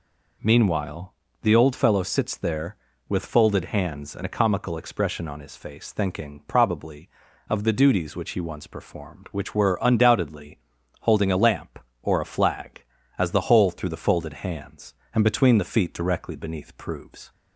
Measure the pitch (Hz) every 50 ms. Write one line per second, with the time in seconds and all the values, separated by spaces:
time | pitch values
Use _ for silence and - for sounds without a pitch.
0 | _ _ _ _ _ _ _ _ - 110 117 120 113 95 82 76 71 73 73 85
1 | 98 - _ _ _ _ _ _ - 107 107 113 123 135 127 - - 117 104 98
2 | 90 - - - 123 - - _ - 87 80 78 78 92 - _ _ _ _ _
3 | _ _ 98 92 - - - 123 110 107 101 95 82 - - 104 92 85 73 71
4 | 73 71 - 82 85 - - - 117 110 104 95 - - 82 80 - - - -
5 | 104 90 - - 85 78 73 76 71 71 - - - 76 71 76 - - - -
6 | 101 92 - - 78 73 73 76 _ - - 123 120 98 87 78 78 78 73 73
7 | 80 _ _ _ _ _ _ _ _ _ 113 104 104 110 107 104 135 143 120 92
8 | 80 76 - - 85 - - 92 85 82 78 76 - - - 73 - - - 73
9 | 71 76 78 - 95 - - 98 95 - - 104 101 98 92 - 117 123 123 107
10 | 123 120 120 101 85 73 78 73 73 73 - _ _ _ _ _ _ _ _ _
11 | - - 110 98 101 95 92 92 110 117 101 78 - _ _ - _ _ _ _
12 | _ 101 95 82 78 - - - 101 87 73 71 73 - _ - _ _ _ _
13 | _ _ _ - 92 87 92 98 - - 120 113 104 92 - - - 90 80 -
14 | - - 95 87 80 78 73 - - 92 85 76 69 69 71 - - - _ _
15 | _ _ _ 110 101 107 - - 135 127 120 107 90 - - 110 92 - _ -
16 | 85 90 90 - - - 80 73 80 80 80 78 71 - - - - 92 80 73
17 | 73 76 - - - - _ _ _ _ _